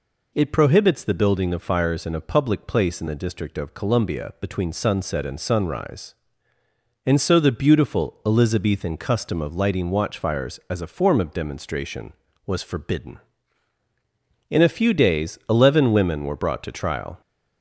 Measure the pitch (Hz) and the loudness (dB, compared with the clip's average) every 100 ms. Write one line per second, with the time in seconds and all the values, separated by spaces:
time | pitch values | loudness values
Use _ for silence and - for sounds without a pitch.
0 | _ _ _ - 147 - 147 180 202 151 | _ _ _ -2 0 4 4 6 4 0
1 | - 87 101 95 90 87 - 87 85 82 | -4 2 2 2 0 -2 -2 0 0 -2
2 | 82 80 - 151 131 98 - 120 92 - | -4 -6 -2 -2 0 -4 -2 0 0 -2
3 | 80 73 90 - 76 - 71 - 101 120 | -8 -6 -6 -6 -8 -8 -10 -6 0 0
4 | 95 67 50 - 92 - 87 - 117 98 | 0 -4 -8 -10 -8 -4 -4 -2 -2 -2
5 | - 80 67 69 - 113 90 62 - - | -2 -4 -4 -6 -2 -2 0 -6 -10 -14
6 | - _ _ _ _ _ _ _ _ _ | -18 _ _ _ _ _ _ _ _ _
7 | - 139 - 170 147 113 135 151 147 92 | 0 2 4 4 4 2 4 4 4 0
8 | 73 _ 107 110 117 110 104 98 87 80 | -4 _ 0 4 4 2 0 0 -2 -6
9 | - 117 - 85 76 85 101 92 87 101 | -2 -4 -2 -4 -4 -2 -2 0 -2 -2
10 | 101 - 82 73 65 - _ 87 82 - | -2 -4 -4 -4 -6 -12 _ -8 -8 0
11 | 190 135 80 90 76 69 - 73 71 - | 2 2 0 -4 -6 -8 -6 -6 -6 -10
12 | 53 _ _ _ - 90 - 85 - 87 | -14 _ _ _ -6 -6 -4 -10 -6 -6
13 | - - _ _ _ _ _ _ _ _ | -6 -18 _ _ _ _ _ _ _ _
14 | _ _ _ _ _ 151 165 - 226 175 | _ _ _ _ _ 2 2 2 0 4
15 | 107 78 80 - - 113 135 151 127 107 | 4 4 -2 -8 0 4 6 6 4 4
16 | 90 76 71 73 87 62 - - 90 65 | 4 0 -4 -2 -2 -4 -8 -6 -4 -4
17 | 50 - _ _ _ _ | -8 -16 _ _ _ _